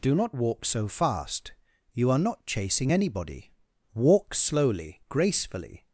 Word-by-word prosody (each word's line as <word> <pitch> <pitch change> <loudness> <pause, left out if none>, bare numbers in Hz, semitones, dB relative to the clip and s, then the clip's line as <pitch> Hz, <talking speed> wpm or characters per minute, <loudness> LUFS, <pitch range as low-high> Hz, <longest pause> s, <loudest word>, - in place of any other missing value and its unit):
Do 135 +2 +3
not 225 +6 0
walk 115 -2 -3
so 110 -3 0
fast! 100 - -3 0.4
you 125 +2 +1
are 130 - +4
not 230 +8 -2
chasing 105 - 0
anybody! 90 - -2 0.4
Walk 150 - +4
slowly, 120 - 0
gracefully! - - -1
125 Hz, 130 wpm, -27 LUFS, 100-160 Hz, 0.4 s, are